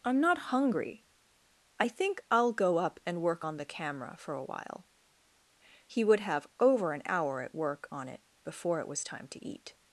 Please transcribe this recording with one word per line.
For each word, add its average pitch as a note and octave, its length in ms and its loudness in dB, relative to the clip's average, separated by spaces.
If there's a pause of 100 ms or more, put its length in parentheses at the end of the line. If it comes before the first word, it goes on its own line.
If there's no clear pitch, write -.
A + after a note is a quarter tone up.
"I'm B3+ 160 2
not E4+ 180 4
hungry. B3+ 680 0 (720)
I A3 80 2
think F#4+ 440 -4
I'll A#3+ 200 4
go F#3 260 2
up E3+ 280 -2
and F3 160 -4
work E3 240 0
on D#3 140 -6
the D3 80 -8
camera C#3+ 520 -8
for - 180 -10
a C3+ 100 -6
while." - 420 -10 (1000)
He A3+ 180 0
would G#3 160 8
have E3 260 -2 (120)
over A#3 340 4
an D3 120 -6
hour C#3+ 360 0
at B2+ 140 -10
work D3+ 360 -4
on C3 180 -8
it - 120 -14 (220)
before - 360 -2
it - 80 -6
was C#3+ 160 -8
time - 260 -12
to - 160 -16
eat. - 300 -12 (180)